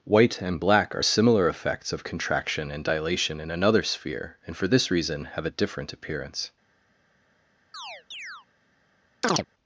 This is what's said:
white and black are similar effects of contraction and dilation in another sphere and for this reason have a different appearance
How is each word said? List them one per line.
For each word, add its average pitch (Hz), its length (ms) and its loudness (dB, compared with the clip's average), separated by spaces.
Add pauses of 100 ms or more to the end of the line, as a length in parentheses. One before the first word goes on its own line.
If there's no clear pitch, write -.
white 110 380 6
and 90 180 -2
black 95 360 4
are - 80 -2
similar 107 480 4
effects - 420 -4
of 80 140 -8
contraction - 640 -4
and 73 140 -8
dilation 80 560 -2
in 80 100 -8
another 95 320 4
sphere - 540 -8 (100)
and 80 80 -10
for 95 140 -2
this 123 240 4
reason 78 340 0
have 80 220 -8
a 80 40 -2
different - 440 -4
appearance - 580 -10 (3250)